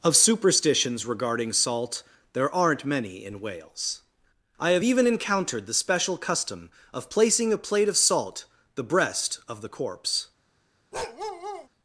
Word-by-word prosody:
Of 165 -2 +4
superstitions 160 - +5
regarding 120 -1 -4
salt, 120 +2 0 0.3
there 135 +3 -1
aren't 170 -7 +1
many 115 -10 -5
in 100 +1 -14
Wales. 110 +1 -7 0.6
I 170 - +1
have 180 0 +2
even 255 +3 +3
encountered 195 - -1
the 115 - -11
special 180 +4 +1
custom 160 - -4 0.2
of 125 0 -11
placing 220 +1 +3
a 210 - +1
plate 210 +1 -1
of 200 - -1
salt - - +3 0.3
the - - -6
breast - - -1
of - - -13
the - - -11
corpse. - - -4
165 Hz, 135 wpm, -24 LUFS, -, 0.6 s, superstitions